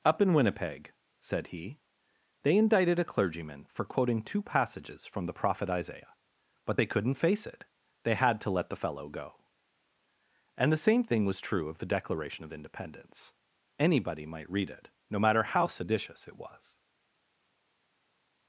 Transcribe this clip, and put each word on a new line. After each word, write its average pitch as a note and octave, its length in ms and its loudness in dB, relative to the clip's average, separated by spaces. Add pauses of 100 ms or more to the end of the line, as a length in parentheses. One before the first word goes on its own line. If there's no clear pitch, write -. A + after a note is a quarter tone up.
"Up D#3+ 180 4
in F#3+ 120 6
Winnipeg," F#2 600 2 (260)
said - 280 -4
he, F2+ 320 -10 (640)
"they D#3+ 160 4
indicted G3 400 4
a E3+ 140 -2
clergyman D#2+ 540 -2
for - 200 -6
quoting A#2+ 380 0
two - 180 -4
passages - 640 -4
from F2+ 220 -6
the - 120 -8
prophet G2 300 0
Isaiah, F2 460 -4 (500)
but - 140 0
they A#2 100 2
couldn't B2+ 340 -2
face G3 260 2
it, - 180 -14 (400)
they A2+ 100 2
had A2+ 280 2
to G#2 80 -2
let F2+ 180 0
the F#2 80 -6
fellow D2 340 -6
go." D2+ 380 -12 (1080)
And C3+ 160 2
the D#3 140 0
same A#3 180 6
thing A2+ 220 2
was G2 160 0
true E2+ 260 -2
of D#2+ 120 -8
the F#2 160 -2
Declaration D#2+ 500 -6
of D#2 80 -12
Independence; - 800 -14 (460)
anybody F#2+ 480 0
might D#2+ 240 -10
read F#2 180 0
it, - 220 -18 (180)
no G#2+ 100 -2
matter A2 220 4
how F3 240 2
seditious - 600 -4
it - 100 -20
was. - 380 -18 (1700)